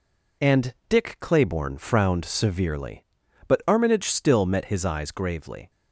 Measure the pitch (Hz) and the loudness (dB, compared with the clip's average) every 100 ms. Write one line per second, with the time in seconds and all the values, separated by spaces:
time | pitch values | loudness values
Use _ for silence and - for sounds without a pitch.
0 | _ _ _ _ 143 135 123 - _ 226 | _ _ _ _ 2 2 0 -10 _ 0
1 | - - - 160 104 80 69 69 - 113 | 0 -16 0 2 2 0 -4 -8 0 2
2 | 95 87 - - 107 87 87 73 65 52 | 2 0 -4 -2 -2 0 -4 -4 -8 -14
3 | _ _ _ _ - - - 220 233 220 | _ _ _ _ -2 0 2 2 2 0
4 | - - - 117 92 95 - 98 90 76 | -2 -2 2 2 2 0 -2 -4 -2 -4
5 | 76 - 92 82 71 50 - _ _ | -8 -6 -6 -6 -10 -16 -18 _ _